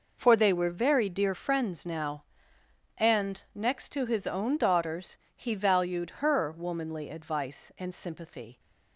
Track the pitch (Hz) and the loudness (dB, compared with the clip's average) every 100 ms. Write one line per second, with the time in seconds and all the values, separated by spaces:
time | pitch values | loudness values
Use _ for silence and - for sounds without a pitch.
0 | _ _ 247 220 208 175 175 175 254 285 | _ _ 6 6 6 4 0 0 2 2
1 | 202 180 196 185 - 277 233 170 175 160 | 2 0 -2 0 0 0 0 -4 -4 -2
2 | 147 147 _ _ _ _ _ _ _ - | -4 -6 _ _ _ _ _ _ _ 0
3 | 226 220 196 196 - 202 226 277 - 285 | 2 4 0 -6 -12 -4 -2 -2 -6 -4
4 | 240 220 190 170 220 302 202 175 160 165 | 0 0 0 -2 0 2 4 4 2 -6
5 | - - _ _ 247 208 196 185 180 175 | -8 -18 _ _ -6 0 2 4 2 -2
6 | 170 - 302 269 156 160 175 170 160 160 | -6 -2 0 2 0 -4 -4 -4 -4 -6
7 | 151 160 156 151 135 - - - 180 180 | -8 -10 -4 -2 -2 -8 -16 -8 -8 -6
8 | 175 160 165 - 113 120 _ _ _ | -8 -8 -12 -12 -14 -16 _ _ _